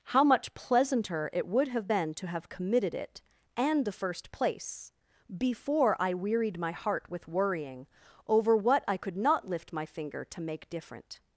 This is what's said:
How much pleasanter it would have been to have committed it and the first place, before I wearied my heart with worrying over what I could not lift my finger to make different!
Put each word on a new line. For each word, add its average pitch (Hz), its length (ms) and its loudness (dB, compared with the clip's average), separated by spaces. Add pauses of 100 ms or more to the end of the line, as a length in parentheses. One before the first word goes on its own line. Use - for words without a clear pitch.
How 269 180 6
much 285 300 4
pleasanter 240 760 0
it 165 160 -2
would 254 220 2
have 226 200 -4
been 175 300 0
to 185 120 -8
have 170 220 -6
committed 196 440 0
it - 280 -10 (340)
and 294 280 2
the 202 80 -2
first - 400 -6
place, - 600 -6 (440)
before 254 640 2
I 185 140 0
wearied 208 440 -2
my 170 140 -2
heart 180 380 -4
with 175 180 -8
worrying 160 600 -2 (400)
over 220 280 6
what 220 320 2
I 196 100 0
could 180 200 -6
not 269 300 2
lift 170 260 -6
my 156 120 -4
finger 139 380 -8
to - 160 -12
make 160 300 -8
different! - 500 -12 (160)